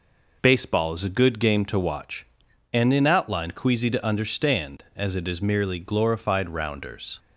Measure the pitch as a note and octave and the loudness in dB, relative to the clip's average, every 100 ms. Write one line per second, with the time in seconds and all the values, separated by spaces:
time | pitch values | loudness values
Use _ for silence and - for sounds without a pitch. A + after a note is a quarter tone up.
0 | _ _ _ _ B2+ C3 - F2+ E2 E2 | _ _ _ _ -2 0 0 -2 -2 -4
1 | F#2+ G2 B2+ A2+ A2 G#2 G2+ G2+ F2 D2 | -4 2 2 2 0 2 0 -2 -2 -4
2 | - - - _ _ _ _ A#2+ A#2+ C#3 | -10 -16 -16 _ _ _ _ 2 4 4
3 | C#3+ F3+ A2 F#2 E2+ - C3 A#2+ A#2+ A#2 | 4 4 2 -4 -4 -2 0 2 2 0
4 | G#2+ G#2 A2 - D3 A2 C#2+ C#2 - - | 0 0 -2 0 0 0 -2 -12 -16 -4
5 | G2 F#2 F2 E2+ G2+ G#2 G2 F2+ F#2+ G#2 | -2 0 -2 -2 2 2 0 -2 -2 2
6 | A2+ A2+ - F#2+ F2 D#2+ D2+ C#2+ B1+ A#1 | 2 2 0 0 0 -2 -4 -4 -10 -10
7 | - - _ | -12 -12 _